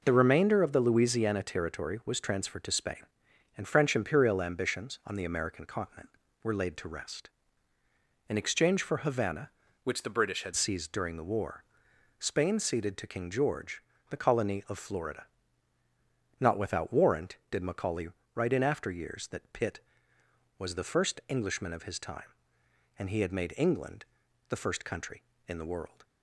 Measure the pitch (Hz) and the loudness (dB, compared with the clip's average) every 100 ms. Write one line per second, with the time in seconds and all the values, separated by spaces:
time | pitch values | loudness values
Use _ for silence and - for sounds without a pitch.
0 | - 123 127 143 208 208 160 139 120 117 | 6 8 8 8 6 4 4 4 6 6
1 | 120 120 107 104 - 92 85 - 78 107 | 6 4 2 2 0 -2 -2 -4 -6 -6
2 | - 120 - 98 - 98 - - - - | -4 -4 -2 -2 -4 -8 -4 -4 -4 -10
3 | - _ _ _ _ - 107 156 147 120 | -16 _ _ _ _ -12 2 4 6 2
4 | 101 151 123 95 87 87 92 92 120 - | 4 6 6 4 0 -2 -2 -4 -8 -12
5 | - 101 87 85 80 - 82 - 101 - | -8 -4 -2 -2 -4 -8 -8 -8 -8 -12
6 | - _ _ _ 113 104 90 78 85 76 | -20 _ _ _ -4 0 -2 -4 -10 -10
7 | - - - _ _ _ _ _ _ _ | -10 -14 -16 _ _ _ _ _ _ _
8 | _ _ _ 107 - - 165 190 - 156 | _ _ _ -2 0 2 4 2 0 -2
9 | 147 127 101 78 143 _ _ _ 131 123 | -2 0 -2 -2 -12 _ _ _ -4 -4
10 | 120 107 101 - 92 90 - 95 80 104 | -4 0 0 -2 -4 -2 -2 -2 -4 -4
11 | 85 82 82 110 80 - _ _ _ _ | -4 -6 -4 -2 -4 -8 _ _ _ _
12 | _ _ - - 160 214 - 120 101 95 | _ _ -2 2 2 2 0 0 -2 -6
13 | - 98 87 104 139 78 - - _ _ | -10 -8 -4 0 0 0 -8 -14 _ _
14 | _ - - 117 101 98 - 98 - 98 | _ 0 4 4 2 -2 -6 -10 -6 -6
15 | 80 73 - _ _ _ _ _ _ _ | -6 -10 -16 _ _ _ _ _ _ _
16 | _ _ _ _ 123 101 98 90 80 120 | _ _ _ _ 2 2 0 -2 2 4
17 | 175 82 87 - _ 98 90 90 98 85 | 4 2 -4 -14 _ -4 -4 -4 -4 -2
18 | 85 - _ - 117 131 131 151 107 87 | -6 -12 _ -2 0 2 2 0 -6 -6
19 | 80 - - - _ - 107 - _ _ | -8 -10 -10 -10 _ -4 -4 -4 _ _
20 | _ _ _ _ _ _ 92 87 87 165 | _ _ _ _ _ _ -6 -6 -2 0
21 | 190 - - 135 98 - 92 85 - - | 0 -4 -4 -2 -2 -4 -6 -8 -8 -10
22 | - 82 - _ _ _ _ _ _ - | -10 -12 -14 _ _ _ _ _ _ -8
23 | 98 107 92 95 87 - 170 117 - - | -2 0 0 0 -4 0 2 2 -4 -14
24 | - _ _ _ _ - 98 90 - 87 | -20 _ _ _ _ -4 -4 -4 -6 -8
25 | - - _ _ - 85 80 87 78 _ | -8 -14 _ _ -10 -8 -4 -6 -8 _
26 | - _ | -20 _